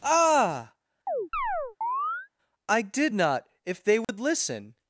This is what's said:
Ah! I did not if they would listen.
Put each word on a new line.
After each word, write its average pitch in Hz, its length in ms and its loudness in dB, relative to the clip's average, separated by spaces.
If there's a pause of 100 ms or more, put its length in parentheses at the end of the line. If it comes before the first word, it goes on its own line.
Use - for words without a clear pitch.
Ah! 277 720 4 (1900)
I 220 140 2
did 254 320 -2
not 156 340 0 (200)
if 180 180 -8
they 214 160 4
would 220 200 -6
listen. 123 560 -4 (140)